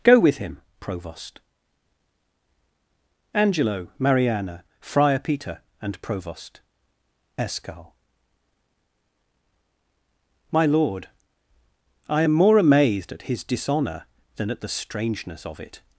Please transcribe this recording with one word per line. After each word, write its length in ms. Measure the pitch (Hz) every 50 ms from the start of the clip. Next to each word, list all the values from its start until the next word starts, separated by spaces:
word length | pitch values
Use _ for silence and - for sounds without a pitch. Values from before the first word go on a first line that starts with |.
| _
Go 160 | 240 247 240
with 180 | 185 151 135
him, 240 | - 110 85 78 - _ _ _ _
provost. 600 | - - 92 87 85 82 80 - - - _ - _ _ _ _ _ _ _ _ _ _ _ _ _ _ _ _ _ _ _ _ _ _ _ _ _ _ _ _ _ _ _ _ _ _ _ _ _ _ -
Angelo, 540 | 214 214 208 180 160 131 107 104 95 90 - _ _
Mariana, 640 | 131 139 135 127 127 123 113 104 98 92 85 85 _ _ _ _
Friar 400 | - - - 143 147 147 139 131
Peter 400 | - - 147 143 - - 82 - _ _ _ _
and 220 | - 101 95 -
Provost. 580 | - - 110 92 87 85 82 - - - _ - _ _ _ _ _ _ _ _ _ _ _ _ _ _ _
Escal. 540 | - 120 101 - - - - 85 85 82 - _ _ _ _ _ _ _ _ _ _ _ _ _ _ _ _ _ _ _ _ _ _ _ _ _ _ _ _ _ _ _ _ _ _ _ _ _ _ _ _ _ _ _ _ _ _ _ _ _ _ _ _
My 140 | - 160 165
lord, 420 | 147 147 160 156 117 98 95 92 - _ _ _ _ _ _ _ _ _ _ _ _ _ _ _ _ _ _ _ -
I 140 | 156 151
am 100 | 160 160
more 260 | 151 160 180 214 220
amazed 540 | 214 185 151 139 143 147 120 101 98 90 -
at 120 | - - -
his 200 | - 123 - -
dishonour 640 | - 127 117 - - 143 156 143 - 82 80 - _ _ _ _ _ _
Than 120 | - 110 101
at 120 | 120 _
the 80 | - 101
strangeness 760 | - - - _ - 107 113 113 107 - - 87 82 - -
of 140 | 82 80 -
it. 220 | 85 - - - _ _ _